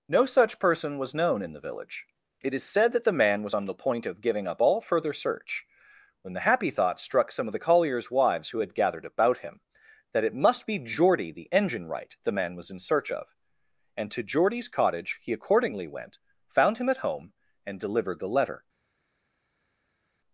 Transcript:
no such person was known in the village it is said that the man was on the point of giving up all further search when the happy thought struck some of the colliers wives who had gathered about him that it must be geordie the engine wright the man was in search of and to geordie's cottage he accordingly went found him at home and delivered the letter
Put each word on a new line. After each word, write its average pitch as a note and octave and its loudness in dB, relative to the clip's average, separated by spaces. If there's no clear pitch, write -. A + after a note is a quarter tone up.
no G3 4
such B3 2
person D#3+ 0
was C3+ -6
known D3+ 0
in E2+ -6
the D2 -14
village C2+ -10
it C3+ -2
is C3+ -2
said A3+ 4
that A#3 0
the G#3+ 2
man G#2 4
was G#2 -2
on G2+ 0
the F#2+ -6
point A#2+ -2
of F#2 -6
giving G#2 0
up E2+ -4
all E3+ 4
further D#3 -2
search - -6
when F#2 -12
the F2+ -2
happy A3 2
thought F#2 -2
struck - 0
some B2 -4
of G#2 -8
the G#2+ -4
colliers D#3+ 2
wives A2+ 2
who A2+ -4
had G2+ -4
gathered F2 0
about A#2+ 2
him - -16
that A2 2
it G#2+ 0
must F3 2
be G#3+ -4
geordie A#2+ 2
the - -16
engine D3+ 0
wright D2+ -8
the A#2 0
man F2+ -2
was F2 -12
in F#2 -12
search D3 0
of - -10
and G#2+ -6
to B2 -4
geordie's G3 0
cottage F2+ -2
he A#2+ -4
accordingly B2 0
went C2+ -14
found F#3 2
him B3 -2
at C4 -2
home D#2+ -6
and G2+ -8
delivered F#2+ -2
the F#2+ -6
letter G#2+ -2